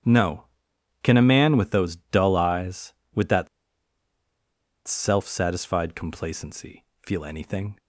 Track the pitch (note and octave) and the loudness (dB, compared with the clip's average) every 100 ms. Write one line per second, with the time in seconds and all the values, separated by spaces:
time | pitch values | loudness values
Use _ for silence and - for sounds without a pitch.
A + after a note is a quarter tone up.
0 | - A#2+ F#2 D2+ _ _ _ _ _ _ | 4 4 4 -4 _ _ _ _ _ _
1 | - A#2+ B2 C3+ D3+ C#3 F#2+ G2+ F2 E2+ | 4 6 6 6 4 2 0 0 -2 -6
2 | _ G2+ F#2+ F#2 F2 F2 F#2 F#2 - _ | _ 2 2 2 0 -2 -6 -12 -18 _
3 | _ - F#2+ F#2 - _ _ _ _ _ | _ -6 0 0 -2 _ _ _ _ _
4 | _ _ _ _ _ _ _ _ - - | _ _ _ _ _ _ _ _ -12 -6
5 | - G2+ - - F2 F2+ - F2+ E2 - | 0 0 -2 -4 -4 -4 -4 -4 -4 -8
6 | D#2+ D#2 E2 D#2+ D2+ - - - _ _ | -12 -8 -10 -10 -14 -16 -20 -20 _ _
7 | - F#2+ D2+ D#2 D2+ G2 G2+ G2+ | -6 -6 -6 -12 -8 -8 -8 -12